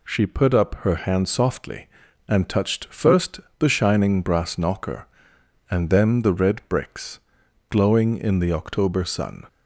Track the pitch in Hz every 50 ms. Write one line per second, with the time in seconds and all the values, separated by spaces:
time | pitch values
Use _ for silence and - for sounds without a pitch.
0 | _ - - - 104 92 _ - 139 131 131 113 101 - - - - 98 85 82
1 | - 98 92 92 95 - - - 120 127 - - - - 53 - - _ _ -
2 | - _ _ _ _ - 110 98 92 - - 101 95 - - - - - - -
3 | - - - 180 - - - - _ _ _ _ 156 147 - - 117 101 104 104
4 | 101 98 98 95 87 92 87 85 85 - - - 85 85 95 - - - 60 -
5 | - _ _ _ _ _ _ _ _ _ _ _ _ _ 95 90 85 80 95 98
6 | 107 110 120 123 110 110 90 87 92 95 107 120 _ _ 92 76 - - _ -
7 | - - - - _ _ _ _ _ _ _ _ _ _ - 104 98 101 110 113
8 | 113 113 113 95 - 107 98 92 87 87 85 78 - - - - 98 95 87 95
9 | 87 - - - 67 50 50 50 50 - _ _ _